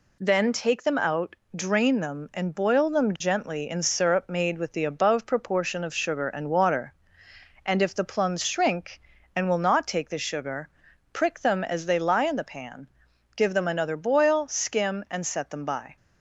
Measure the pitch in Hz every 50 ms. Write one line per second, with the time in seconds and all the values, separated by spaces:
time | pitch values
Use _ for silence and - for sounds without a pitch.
0 | _ _ _ _ 190 190 196 190 208 240 240 - - 226 247 - - 302 294 262
1 | - 165 156 165 175 - - _ _ _ - 170 185 190 202 214 233 262 269 220
2 | 165 147 143 143 151 - - 185 180 180 156 - 196 208 233 269 302 311 302 302
3 | 262 214 180 - - 180 185 214 - 165 160 151 147 - 165 180 165 - - -
4 | 185 170 175 180 - - 180 175 175 175 170 165 170 156 - 165 156 151 147 147
5 | 190 208 226 233 - - 254 233 - - 190 185 175 - - 175 175 165 - -
6 | - 170 156 143 143 139 - 147 151 147 156 180 190 185 156 123 117 135 _ _
7 | _ _ _ - - - - - - - _ - _ 196 190 190 196 185 - -
8 | 185 - - 214 190 185 180 175 - - - - 359 285 180 175 - - - _
9 | - - - _ _ _ _ 185 185 185 180 170 170 180 226 311 - - - 170
10 | 151 _ 170 151 - - - 151 135 139 135 139 156 - _ _ _ - _ _
11 | _ _ _ - 311 339 - - - 247 202 185 185 - 175 165 165 175 175 170
12 | 165 170 185 220 269 330 311 214 151 - - 139 127 120 - - 139 _ _ _
13 | _ _ _ _ _ _ _ - 214 202 190 196 180 175 170 165 160 151 160 151
14 | 165 233 269 294 302 302 311 311 294 277 - - - - - 214 202 196 196 196
15 | - _ 180 180 175 - - 165 143 _ - 147 147 147 139 123 117 - - _
16 | _ _ _ _